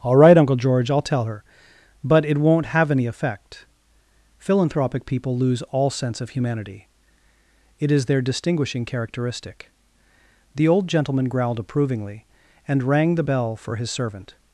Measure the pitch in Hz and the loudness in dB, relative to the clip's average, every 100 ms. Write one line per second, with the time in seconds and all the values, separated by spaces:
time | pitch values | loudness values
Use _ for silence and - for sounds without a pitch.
0 | 123 131 160 175 139 127 131 127 123 143 | 4 8 10 10 6 2 2 0 0 -2
1 | - 135 113 104 _ _ - - _ _ | 0 -4 -4 -8 _ _ -20 -20 _ _
2 | 127 156 151 147 151 165 135 160 156 135 | 2 2 4 0 2 2 0 0 0 0
3 | 120 - 143 101 _ - - _ _ _ | -2 -4 -8 -8 _ -20 -20 _ _ _
4 | _ _ _ _ - 196 170 156 127 127 | _ _ _ _ -2 0 2 0 -2 -4
5 | - 127 131 123 127 123 - 131 139 - | -6 -6 -4 -2 0 -2 -4 -2 -2 -4
6 | 123 113 120 127 120 113 101 98 _ _ | -8 -8 -8 -6 -4 -6 -10 -16 _ _
7 | _ _ _ _ _ _ _ _ 147 143 | _ _ _ _ _ _ _ _ 0 0
8 | 131 135 127 127 170 175 135 127 117 123 | 0 -2 -2 -4 -2 -2 -2 -4 -6 -6
9 | 117 - 123 - - - - _ _ _ | -8 -6 -8 -8 -16 -20 -20 _ _ _
10 | _ _ _ _ _ - 156 185 180 165 | _ _ _ _ _ -2 2 2 2 -2
11 | 143 135 127 127 120 113 101 147 139 120 | 0 -2 -2 -2 -2 -4 -4 -2 -2 -2
12 | 101 107 _ _ _ _ - 139 127 147 | -8 -14 _ _ _ _ -4 -2 2 2
13 | 160 170 143 135 117 110 - 110 117 - | 2 0 0 -2 -4 -6 -8 -8 -6 -6
14 | 117 101 98 _ _ | -6 -8 -18 _ _